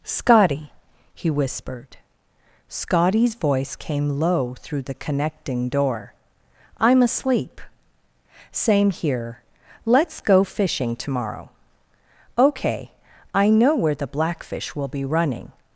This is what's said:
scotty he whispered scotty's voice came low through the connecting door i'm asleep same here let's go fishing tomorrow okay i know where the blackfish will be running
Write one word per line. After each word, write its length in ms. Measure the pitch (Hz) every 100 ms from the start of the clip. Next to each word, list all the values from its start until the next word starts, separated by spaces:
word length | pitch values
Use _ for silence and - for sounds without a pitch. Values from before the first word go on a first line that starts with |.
scotty 680 | - - - 226 185 147 151 - _ _ _
he 160 | - 170
whispered 680 | 147 135 - - 127 127 - _ _ _ _ _ _ _
scotty's 680 | - - 170 180 220 240
voice 400 | - 147 135 135
came 440 | - - 143 147 143
low 360 | 165 175 123 123
through 240 | - 143
the 100 | 131
connecting 760 | 135 - 139 156 _ - 123 123
door 440 | 143 139 113 101 _ _ _ _ _ _ -
i'm 260 | 226 262
asleep 580 | 240 - 262 240 127 - - _ _ _ _ _ _ - -
same 400 | - - 202 202
here 520 | - 156 123 117 117 _ _ _ -
let's 340 | 226 254 330 -
go 240 | - 190
fishing 520 | 196 - 196 - 120
tomorrow 560 | 117 - 131 107 101 - _ _ _ _ _ _ _ _ -
okay 540 | 277 294 143 107 - _ _ - -
i 160 | 196 202
know 260 | 220 247
where 200 | 311 160
the 120 | 147 139
blackfish 680 | 143 160 170 - 90 -
will 120 | 151 139
be 180 | 139
running 480 | 135 160 165 120 - _ _